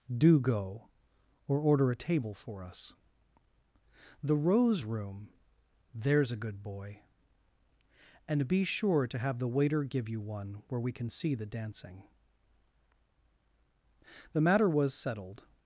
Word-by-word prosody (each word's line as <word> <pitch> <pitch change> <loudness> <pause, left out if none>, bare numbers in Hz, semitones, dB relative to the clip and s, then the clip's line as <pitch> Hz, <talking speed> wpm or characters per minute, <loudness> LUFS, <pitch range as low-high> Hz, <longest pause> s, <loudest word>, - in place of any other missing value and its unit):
"Do 155 +4 +8
go 110 -5 -3 0.6
or 140 0 +1
order 145 -4 +4
a - - -2
table 125 -3 -2
for 100 -2 -13
us 90 -1 -9 1.3
the 150 +1 +2
Rose 195 - +3
Room, 105 -2 -8 0.7
there's 140 +3 +2
a - - -4
good 105 -3 -9
boy. 100 0 -12 1.3
And 145 -3 0
be 190 +5 +2
sure 175 - +1
to 125 - -6
have 130 0 -3
the 125 - -2
waiter 145 +4 +1
give 130 -3 -4
you 110 -1 -6
one 105 -1 -10
where 125 - -4
we 125 +1 -3
can 120 -1 -7
see 160 +5 -1
the 110 -5 -6
dancing." 105 -4 -10 2.3
The 155 - +2
matter 195 +5 +5
was 145 -4 +2
settled. 100 -9 -2
125 Hz, 135 wpm, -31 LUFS, 105-150 Hz, 2.3 s, Do